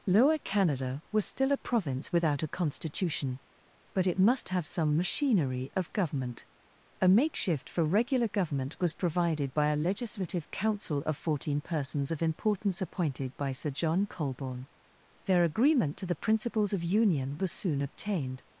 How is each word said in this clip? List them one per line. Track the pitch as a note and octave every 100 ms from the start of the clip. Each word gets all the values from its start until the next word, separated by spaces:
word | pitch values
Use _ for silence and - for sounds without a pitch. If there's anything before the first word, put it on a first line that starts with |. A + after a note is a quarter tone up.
| -
Lower | F#3+ C#4 D#4
Canada | - G#3 F3+ C3 C3 C#3 _
was | G#3+
still | - - C4+
a | C#4
province | - A#3+ D3+ B2+ -
without | E3+ D#3+ C#3+
a | D#3
constitution; | - D#3+ - D#3+ - F3+ - C3 C3 _ _ _ _ _
but | G3 F3+
it | F#3
must | G3 C4 -
have | F3+
some | D#3+ - D#3 D3+
machinery | F#3 - C#4+ G#3 C3+ B2+ C3
of | - F3+
government. | - E3+ C#3 B2 A#2 - _ _ _ _ _
A | F#3
makeshift | G3 D4+ - - D3+ -
for | -
regular | D#3 G3 A#3+ B3+ A#3
government | G#3 E3+ C#3 C3 -
was | F3
provided | - F3 E3+ F3 D3+ C#3
by | D3+ D3
a |
Legislative | D3 E3 G3+ A#3+ - F3+ F3 -
Council | - A3 G3+ - C#3+
of | - D3+
fourteen | - D3 - C#3+
persons | - D#3+ C#3+ C#3+ C#3
of | D#3+
importance | E3 - A3 G3+ G3+ F3+
appointed | F#3 - D#3+ C3+ C3 -
by | C#3
Sir | C3+ D3
John | C3+ D#3 E3+ G3+
Colborne. | - C#3+ C3 C3 B2+ C3 _ _ _ _ _
Their | - F3+
agreement | E3+ D#3 C#4 D4+ D3 -
to | F3
the | E3+
principles | - A3 A#3+ G#3+ G#3
of | F#3+
union | E3+ G3+ A3+ D3 C3 D3
was | F#3
soon | - F3+ C#3+
obtained. | C#3 - G#3 F#3+ B2+ C3 _ _